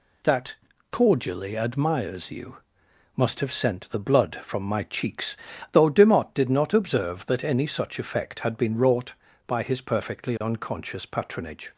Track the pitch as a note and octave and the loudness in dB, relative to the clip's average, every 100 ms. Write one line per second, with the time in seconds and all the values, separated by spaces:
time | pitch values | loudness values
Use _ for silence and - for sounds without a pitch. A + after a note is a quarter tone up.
0 | _ _ - C3 - - _ _ _ - | _ _ 0 0 -2 -18 _ _ _ 2
1 | A#3+ C#3 - F2+ G2 G#2+ A#2 B2+ D#3 D3+ | 4 4 0 -6 -6 -4 -2 0 0 0
2 | F2+ F#2 - - F2 - _ _ _ _ | -2 -6 -10 -12 -12 -16 _ _ _ _
3 | _ - B2 - C3+ - B2 F#2+ - G#2 | _ 0 0 0 -4 0 -2 -2 -8 -6
4 | G2+ C3+ F2+ - - G#2 G2 G#2+ F#2+ - | 2 2 2 -6 -8 -6 -4 -4 -4 -6
5 | A2 - - - - - - E3+ D#3 C#3+ | -6 -6 -10 -10 -16 -18 4 6 6 8
6 | G#3+ F3+ - - B2+ C3+ D3 A3 F#3+ B2 | 8 8 2 -2 2 2 2 0 2 0
7 | F2+ F2+ - B2+ D3+ B2 D3 - A2 - | 0 -6 -2 -2 0 0 0 -4 -6 -6
8 | - A2+ - - A#2+ A2+ A2+ A2+ C3 B2 | -4 -4 -6 -6 -6 -2 -2 2 4 2
9 | - - _ _ - A#2+ A#2+ B2+ - A2 | -2 -18 _ _ -6 -4 -2 -4 -2 -2
10 | - G#2 - A#2 A2 A2+ - F#2 - - | -2 -8 -4 -4 -2 -4 -6 -8 -8 -12
11 | - - - - D#2+ D2+ - | -6 -6 -6 -8 -10 -12 -16